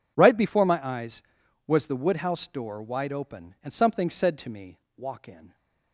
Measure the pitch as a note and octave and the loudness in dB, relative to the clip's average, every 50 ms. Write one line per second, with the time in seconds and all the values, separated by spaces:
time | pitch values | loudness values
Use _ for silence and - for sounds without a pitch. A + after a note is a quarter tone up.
0 | _ _ _ - F3 A#3+ B3 G#3 G#3 - - G#3 G3 F#3 E3+ D#3 C3+ C3 B2+ A#2+ | _ _ _ 8 8 8 8 6 0 2 4 2 4 4 2 0 -2 -6 -6 -6
1 | A#2 A#2 - - _ _ _ _ _ _ _ _ _ - D3+ D#3 - - C#3 B2+ | -8 -10 -12 -16 _ _ _ _ _ _ _ _ _ 0 0 0 0 -2 -6 -2
2 | C3+ F3+ G3 D#3 F3+ F3+ F3 - - - - C#3 A#2 A2 G#2 G#2+ A2 A2 B2 C3 | 0 -2 -2 0 -2 -4 -4 -6 -8 -10 -10 -10 -10 -8 -10 -10 -10 -8 -6 -6
3 | C#3 C#3+ C#3 C#3+ C#3 _ A2+ F#2+ E2+ F2 F2+ _ _ D3 - - A3+ A3+ - - | -6 -6 -8 -10 -10 _ -14 -16 -16 -18 -20 _ _ -12 0 2 2 2 2 0
4 | F3+ E3+ - - - F3+ D#3+ C#3 - B2+ A2 G2+ G2 F2+ E2 _ _ _ _ - | -2 -2 0 0 0 0 0 -2 -12 -12 -12 -12 -14 -18 -20 _ _ _ _ -12
5 | A#2+ C3+ B2+ - - A#2+ F#2 D#2+ D#2+ F2 _ _ _ _ _ _ _ _ | -12 -12 -12 -12 -16 -20 -20 -20 -20 -20 _ _ _ _ _ _ _ _